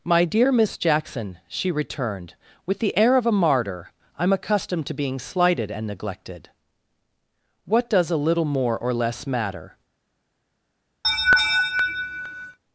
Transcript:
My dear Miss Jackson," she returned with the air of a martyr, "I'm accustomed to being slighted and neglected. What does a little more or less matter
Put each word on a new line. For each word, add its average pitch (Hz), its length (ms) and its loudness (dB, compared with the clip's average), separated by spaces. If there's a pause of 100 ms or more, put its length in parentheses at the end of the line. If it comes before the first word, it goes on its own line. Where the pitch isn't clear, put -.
My 170 220 4
dear 226 260 4
Miss 226 280 2
Jackson," 135 580 0 (100)
she - 220 -4
returned 123 640 -4 (320)
with 196 140 -2
the 214 180 0
air 240 200 6
of 226 100 2
a 233 40 2
martyr, 127 600 0 (260)
"I'm 185 160 2
accustomed 190 540 -2
to 147 80 -6
being 135 240 -4
slighted 175 500 0
and 104 160 -6
neglected. 95 640 -8 (1160)
What 226 220 0
does 175 220 2
a 165 80 0
little 160 280 2
more 131 340 0
or 123 160 -2
less 117 320 -2
matter 98 500 -4 (3000)